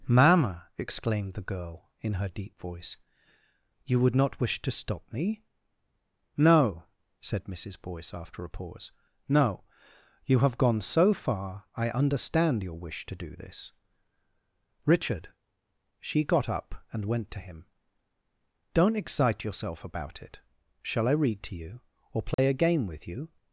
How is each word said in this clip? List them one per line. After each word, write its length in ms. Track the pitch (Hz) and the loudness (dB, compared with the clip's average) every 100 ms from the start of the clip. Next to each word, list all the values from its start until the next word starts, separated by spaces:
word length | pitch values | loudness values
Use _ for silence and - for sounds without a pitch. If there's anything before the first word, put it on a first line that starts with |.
| - | 4
"Mamma," 600 | 123 143 180 120 85 - - | 6 8 6 2 -2 -12 -10
exclaimed 560 | - - 117 107 98 | -6 -4 -2 -2 -4
the 140 | 92 92 | -8 -6
girl, 440 | 95 87 82 _ _ | -8 -8 -12 _ _
in 140 | 110 | -4
her 160 | 95 98 | -2 -4
deep 280 | - 98 _ | -6 -12 _
voice, 400 | 90 87 - - _ _ _ _ _ _ _ _ | -10 -8 -8 -10 _ _ _ _ _ _ _ _
"you 140 | - 123 | -2 2
would 160 | 123 | 4
not 240 | 127 139 - | 4 2 0
wish 220 | 123 - | -2 -2
to 100 | - | -2
stop 400 | - - 87 _ | -4 -4 -6 _
me?" 300 | 113 185 220 _ _ _ _ _ _ _ _ _ | -4 -4 -4 _ _ _ _ _ _ _ _ _
"No," 520 | - 156 165 120 82 - _ _ _ | 4 6 8 4 0 -16 _ _ _
said 280 | - 101 - | -4 -4 -4
Missus 300 | 92 104 - | -8 -8 -10
Boyce, 360 | 92 85 - | -10 -8 -8
after 300 | 90 82 - | -10 -12 -12
a 60 | 87 | -10
pause, 440 | - 87 85 - _ _ _ - | -8 -10 -12 -16 _ _ _ 0
"no. 360 | 147 123 95 _ _ - - _ _ | 2 2 0 _ _ -20 -20 _ _
You 140 | - 127 | 2 4
have 200 | 135 120 | 4 4
gone 220 | 127 110 | 2 2
so 320 | - - 190 | 2 4 4
far, 520 | 202 - 98 98 95 _ | 4 -2 -2 -4 -10 _
I 140 | - 117 | -4 -2
understand 760 | 123 143 139 - 165 170 117 | 0 0 0 0 2 2 0
your 160 | 92 85 | -4 -8
wish 280 | 85 - - | -8 -10 -10
to 80 | |
do 200 | 90 80 | -10 -10
this. 380 | - - - - _ _ _ _ _ _ _ _ _ _ _ | -10 -12 -12 -14 _ _ _ _ _ _ _ _ _ _ _
Richard," 440 | - 175 - 87 - _ _ _ _ _ _ _ | 2 2 2 -6 -8 _ _ _ _ _ _ _
she 240 | - 151 | -2 -2
got 260 | 147 160 - | 2 2 2
up 360 | 92 _ - _ | -4 _ -12 _
and 120 | 113 | -6
went 260 | 101 120 104 | -2 -2 -4
to 80 | 98 | -10
him, 260 | 90 80 - _ _ _ _ _ _ _ _ _ _ | -12 -16 -20 _ _ _ _ _ _ _ _ _ _
"don't 240 | 165 190 220 | 4 4 2
excite 460 | 165 - 127 110 | -4 2 2 0
yourself 400 | 110 - 101 82 | -6 -6 -6 -8
about 380 | - 85 76 - | -8 -8 -8 -12
it; 180 | - - _ _ _ _ | -16 -20 _ _ _ _
shall 260 | - 120 113 | -4 0 2
I 140 | 151 | 2
read 180 | 143 104 | 2 0
to 120 | - | -8
you, 260 | 87 82 120 _ _ _ | -10 -10 -14 _ _ _
or 100 | 110 | -4
play 240 | - - 135 | -2 2 2
a 120 | 135 | 4
game 280 | 165 170 101 | 2 2 0
with 200 | 78 - | -6 -8
you?" 240 | 98 160 _ _ | -8 -10 _ _